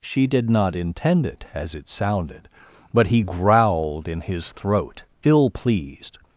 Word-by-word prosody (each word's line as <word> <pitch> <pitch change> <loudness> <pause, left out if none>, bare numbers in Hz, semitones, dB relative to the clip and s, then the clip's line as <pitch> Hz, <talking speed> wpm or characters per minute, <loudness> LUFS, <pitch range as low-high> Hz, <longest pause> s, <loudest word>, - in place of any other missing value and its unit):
She 135 -1 0
did 125 -4 0
not 105 -5 +2
intend 130 - 0
it - - -9
as - - -7
it - - -14
sounded, 100 -6 -4 0.4
but 115 0 +5
he 115 -1 +3
growled 90 -5 +2
in 85 0 -6
his 85 -1 -7
throat, 100 0 -3 0.2
ill 150 -3 +6
pleased. 100 - -4
100 Hz, 150 wpm, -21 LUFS, 85-120 Hz, 0.4 s, ill